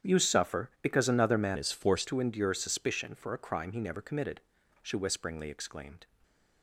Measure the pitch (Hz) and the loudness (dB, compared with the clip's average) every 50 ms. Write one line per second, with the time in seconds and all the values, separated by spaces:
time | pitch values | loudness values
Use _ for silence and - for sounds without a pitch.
0 | - 190 185 180 - - - 95 90 - - 87 - - _ _ - 143 - 139 | 4 4 4 4 4 6 4 4 4 4 -2 -6 -6 -6 _ _ -6 2 2 2
1 | 117 127 123 120 113 107 120 107 101 98 95 76 - - - - - 98 95 87 | 4 4 6 4 6 4 4 2 2 0 -2 -2 -4 -6 -6 2 4 4 4 4
2 | - - 139 131 127 123 104 107 101 95 92 - - - - - _ 127 - - | 2 -2 -2 -2 -2 -2 0 0 0 0 0 -2 -2 -4 -4 -2 _ -2 -2 -2
3 | - - - - - 107 117 - - - - 82 80 92 101 117 110 87 80 98 | -6 -10 -14 -12 -8 -8 -8 -8 -6 -4 -4 -4 -4 -4 -6 -4 -4 -4 -6 -8
4 | - - 147 147 139 82 76 - _ _ _ _ _ _ _ _ _ - - 104 | -8 -6 -6 -4 -4 -4 -6 -10 _ _ _ _ _ _ _ _ _ -6 -4 -2
5 | 92 95 - - - 85 82 80 78 76 71 - - - - 78 69 73 80 87 | -2 -2 -4 -4 -6 -8 -6 -6 -8 -8 -8 -10 -12 -12 -10 -12 -12 -12 -16 -20
6 | - _ _ _ _ _ _ _ _ _ _ _ | -20 _ _ _ _ _ _ _ _ _ _ _